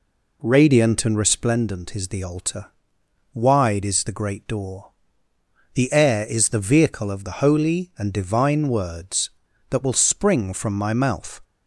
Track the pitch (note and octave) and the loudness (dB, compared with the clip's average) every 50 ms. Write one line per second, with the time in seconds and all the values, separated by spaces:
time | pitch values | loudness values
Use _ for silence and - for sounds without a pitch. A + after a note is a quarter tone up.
0 | _ _ _ _ _ _ _ _ - A2+ B2+ C#3+ D3+ D#3 C3+ A#2 A2+ A2+ A2+ - | _ _ _ _ _ _ _ _ -2 4 6 6 6 8 6 6 4 4 2 0
1 | - A2+ A2 G#2 G#2 - - - - A#2 A#2 A#2+ A#2 G#2 G2 F2+ F2 - - G#2 | 0 0 0 0 0 0 -2 0 0 0 0 0 -2 -2 -4 -8 -10 -10 -10 -10
2 | F#2 F#2 - G2 F#2 F2+ F2 F#2 _ - - G#2 G2+ - _ _ _ _ _ _ | -8 -8 -8 -8 -8 -8 -10 -8 _ -8 -10 -10 -14 -14 _ _ _ _ _ _
3 | _ _ _ _ _ _ _ A#2+ A2+ C3 C#3 C#3+ C3+ A2+ G#2 G2+ F#2+ G2+ G2 - | _ _ _ _ _ _ _ 0 2 4 4 4 4 2 0 -2 -2 -2 -2 -2
4 | - A#2+ F#2+ - G#2+ G2+ G2+ G2+ _ - A2+ G#2 G2 F#2+ F#2+ F#2+ - - _ _ | -2 -4 -6 -4 -6 -6 -6 -8 _ -8 -6 -6 -6 -8 -12 -14 -18 -20 _ _
5 | _ _ _ _ _ _ _ _ _ _ _ _ _ _ _ - B2+ B2+ D3+ D3+ | _ _ _ _ _ _ _ _ _ _ _ _ _ _ _ -2 0 2 4 4
6 | D3+ C#3 A2+ G#2 G#2+ A2+ A#2 A2+ G#2+ - - A2 F#2+ F#2+ C#3 D#3+ D#3+ - - - | 4 4 2 0 -2 -2 0 0 0 0 0 -4 0 4 4 4 4 2 0 -6
7 | A2 G2+ G2 G2 G2 F#2+ F2 - C#3 C#3+ D3+ D3+ D3+ D#3+ E3 F3+ F3+ _ _ - | -6 -6 -6 -8 -10 -12 -6 0 2 2 4 4 2 0 -2 -2 -4 _ _ -6
8 | G#2 G2+ F#2+ G#2+ F#2 F2+ A2 A#2 C3 C#3+ D3 D3+ D3+ C#3 A#2+ G#2+ F#2 F2 E2+ E2+ | -6 -4 -2 -4 -4 0 0 2 2 2 2 0 0 0 0 -2 -2 -4 -8 -12
9 | F2 _ - - - - _ _ _ _ _ _ _ _ C#3 B2+ C3 C3+ B2 - | -12 _ -6 -6 -6 -6 _ _ _ _ _ _ _ _ -4 -2 -2 -2 0 0
10 | - - - _ - G#3 F#3+ B2+ G2+ F#2 F#2+ - - A2 G2+ G2+ G2+ G#2+ A2 A#2+ | 0 0 0 _ 2 2 2 2 0 -4 -6 -4 -4 -4 -2 -2 -2 0 0 0
11 | C3+ C3+ G2+ - - - - - - _ _ _ _ | 0 0 -2 -4 -8 -16 -18 -18 -20 _ _ _ _